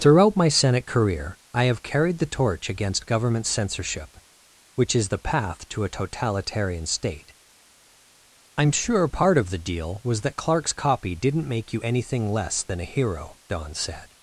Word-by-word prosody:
Throughout 185 +9 +9
my 175 -4 +5
Senate 130 -4 +5
career 95 - 0 0.2
I 120 0 +3
have 120 -3 +1
carried 165 +5 +1
the 165 - 0
torch 120 - -1
against 95 0 -2
government 115 -1 0
censorship, 100 -6 -2 0.6
which 125 0 +2
is 110 -5 +2
the - - -2
path - - -3
to - - -4
a - - -2
totalitarian 95 -4 -3
state." 85 - -3 1.2
"I'm 145 0 +5
sure 205 +2 +3
part 180 +7 +4
of 105 -10 +2
the 95 - -4
deal 85 +3 -6
was 120 -3 -1
that 140 - -3
Clark's 160 -1 +1
copy 125 -10 0
didn't 140 - 0
make 115 -3 -4
you 115 -1 -4
anything 115 -1 -1
less 95 -9 0
than 90 +2 -6
a 85 - -6
hero," 100 - -3
Don 75 -1 -7
said. - - -6
115 Hz, 170 wpm, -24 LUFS, 95-140 Hz, 1.2 s, Throughout